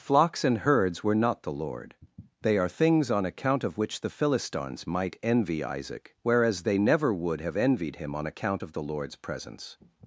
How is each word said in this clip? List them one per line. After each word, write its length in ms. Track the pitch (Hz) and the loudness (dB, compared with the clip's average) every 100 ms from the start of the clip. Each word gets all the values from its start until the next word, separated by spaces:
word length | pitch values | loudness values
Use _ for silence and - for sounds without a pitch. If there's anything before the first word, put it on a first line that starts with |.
Flocks 420 | - 139 165 - | 4 4 4 2
and 140 | 143 113 | 0 2
herds 460 | 131 135 92 85 | 4 4 2 0
were 100 | 107 | 0
not 300 | 107 117 - | 2 2 0
the 80 | - | -6
Lord. 420 | 71 78 58 - - - - - _ | -6 -6 -8 -12 -20 -20 -20 -20 _
They 160 | 113 104 | 2 2
are 100 | 90 | 2
things 440 | - 160 160 123 | 2 4 4 2
on 120 | 104 | 0
account 400 | 92 - 131 135 | 0 -2 -2 0
of 140 | 104 85 | -2 -2
which 240 | 107 - | -4 -4
the 80 | 101 | -8
Philistines 800 | - 147 127 - 78 67 64 - | -2 0 0 -2 -6 -6 -8 -4
might 280 | 87 92 - | -2 -4 -4
envy 420 | 113 120 90 80 | 2 2 2 -2
Isaac, 520 | 64 69 69 60 - _ | -2 -6 -8 -12 -14 _
whereas 420 | 117 120 117 90 | 0 2 2 0
they 140 | 87 101 | 0 2
never 360 | 104 156 147 | 4 2 2
would 280 | 92 85 78 | 0 -2 -2
have 160 | 82 82 | -2 0
envied 400 | 127 117 80 - | 2 0 -2 -6
him 180 | 76 73 | -8 -6
on 100 | 76 | -6
account 380 | - 107 98 | -4 -4 -4
of 120 | 82 | -6
the 80 | 76 | -8
Lord's 340 | 73 76 71 - | -6 -6 -6 -10
presence. 600 | - 67 60 53 - - - _ | -10 -10 -10 -16 -18 -20 -20 _